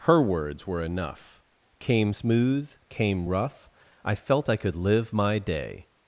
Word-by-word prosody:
Her 165 0 +8
words 80 - -1
were 90 -3 -3
enough: 85 -3 -7 0.3
Came 110 -4 +2
smooth, 125 +7 +1 0.2
came 95 -5 0
rough, 95 +1 -3 0.3
I 105 - 0
felt 135 +6 +1
I 110 - +4
could 100 -4 -2
live 105 +6 +2
my 105 0 +2
day. 100 - -5
105 Hz, 150 wpm, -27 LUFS, 90-115 Hz, 0.3 s, Her